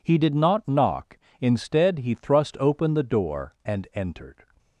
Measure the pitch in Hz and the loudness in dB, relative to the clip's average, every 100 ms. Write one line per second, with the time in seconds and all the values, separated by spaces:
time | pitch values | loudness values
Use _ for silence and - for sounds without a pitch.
0 | - 165 156 147 160 214 - 139 113 69 | 2 2 2 2 2 0 0 2 2 0
1 | - - _ _ 123 120 - 151 185 165 | -10 -20 _ _ 0 0 0 2 2 0
2 | 120 113 - 143 147 - 139 147 160 151 | -4 -6 2 0 0 0 0 0 0 0
3 | 123 113 85 73 71 _ - 101 90 104 | 0 -2 -2 -6 -8 _ -6 -6 -6 -8
4 | 92 - 65 - _ _ _ _ | -8 -8 -18 -20 _ _ _ _